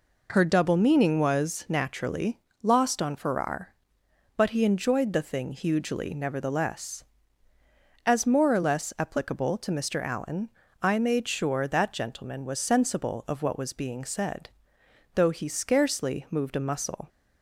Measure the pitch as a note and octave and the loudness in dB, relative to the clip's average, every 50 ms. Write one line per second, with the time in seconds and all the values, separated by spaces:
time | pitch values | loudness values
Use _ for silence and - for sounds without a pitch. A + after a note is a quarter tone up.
0 | _ _ _ _ _ - - G3 F3+ D#3+ F#3 F#3 E3+ F3 F3 E3+ G#3 C4 D#4+ D4+ | _ _ _ _ _ 0 2 4 4 6 4 4 4 4 4 4 6 6 6 6
1 | A3+ D#3+ D#3 D#3 D3+ C#3 C#3 C#3 D3 E3 - - - - E3 D3 C3+ B2+ - - | 6 6 4 4 2 2 2 2 0 -2 -4 -10 -6 -2 -2 -2 -2 -2 -6 -6
2 | - B2 - - - A3 A#3 _ _ _ _ _ - G#3 A#3 B3+ C4 B3+ - - | -6 -6 -4 -2 -2 -4 -4 _ _ _ _ _ 2 4 4 4 4 0 -2 -4
3 | E3 D3 C#3+ - - D3 C3 - - - - - F#3 - _ _ _ _ _ _ | -4 -4 -4 -4 -4 -2 -2 -2 -2 -4 -4 -8 -8 -16 _ _ _ _ _ _
4 | _ _ _ _ _ _ _ - G#3+ G#3+ A3+ A3+ A3 G#3 G3+ F#3 - B3 B3+ C4+ | _ _ _ _ _ _ _ 2 2 2 4 2 4 4 2 2 2 2 2 2
5 | C4+ A3 F3 D#3+ D#3 - - C3+ B2+ C3+ C3+ - - E3 D#3 D#3 D#3 - C#3+ - | 2 2 0 -2 -2 0 -6 -4 -4 -6 -8 -4 -2 0 0 0 -2 -4 -6 -4
6 | - - - C#3+ C#3+ C#3 C#3+ C3+ C3 C3+ C#3 D#3 E3 - - - - - - - | -4 -6 -6 -6 -6 -6 -6 -4 -4 -2 -2 -2 -2 -4 -6 -8 -12 -12 -12 -14
7 | - _ _ _ _ _ _ _ _ _ _ _ _ _ _ _ _ _ _ _ | -16 _ _ _ _ _ _ _ _ _ _ _ _ _ _ _ _ _ _ _
8 | _ A#3 A#3+ A3+ - B3 B3 C#4 D#4 D4 B3 F#3+ E3+ D3+ C#3+ D#3 - - - - | _ 2 2 4 4 4 4 6 6 6 4 4 4 2 0 0 -2 -10 -6 -6
9 | D#3+ - - - C3+ - C#3+ - C3+ C3+ F3 G#3+ - - E3+ C#3+ C#3 - - D3+ | -6 -4 -2 -6 -4 -4 -4 -2 0 -2 -2 -2 -4 -4 -4 -2 -4 -4 -4 -4
10 | - - B2 A2 - - D3 F3+ A3+ A3+ _ _ _ _ _ _ - F#3+ G#3 A3 | -4 -4 -6 -6 -6 -6 -4 -6 -6 -6 _ _ _ _ _ _ 0 0 2 2
11 | A#3 A#3+ A#3+ A#3+ A3+ - - - F3+ D3 C3 C3 C3+ C#3+ D3+ D#3 F#3 - - - | 2 2 0 0 -2 -4 -4 -2 -2 0 0 0 -2 0 0 0 0 0 -2 -6
12 | A#2 A#2 - - B2 B2+ B2+ C#3 C3+ B2+ C3+ - - - A#3+ B3 B3 - - E3+ | -6 -6 -8 -12 -12 -10 -10 -8 -8 -6 -6 -6 0 2 2 2 2 2 -2 -4
13 | - A2+ G2+ A#2 - - D3+ C#3 D3 C#3 - - C3+ B2+ - - C#3+ B2+ A#2+ B2 | -4 -4 -6 -6 -6 -6 -6 -2 -2 -2 -2 -2 -8 -8 -6 -8 -8 -6 -6 -10
14 | C3+ - - - G3+ F3+ - G1+ - - _ _ _ _ _ _ _ _ _ _ | -10 -8 -4 -4 -4 -4 -4 -8 -12 -18 _ _ _ _ _ _ _ _ _ _
15 | _ _ _ - F3 E3 D#3+ - D#3 D3+ - - - - - C#4 D4 C4+ - - | _ _ _ 2 2 2 2 -2 -8 -6 -6 -6 -2 2 4 4 4 2 0 -2
16 | - C3 C#3 C#3+ C#3 - D#3+ D3+ C#3 C3+ - C#3+ C3+ C#3 C#3+ - - - - - | -2 -4 -4 -4 -6 -4 -2 -2 -2 -2 -4 -4 -4 -2 -4 -4 -6 -8 -8 -10
17 | D#3 - _ _ _ _ _ _ | -14 -18 _ _ _ _ _ _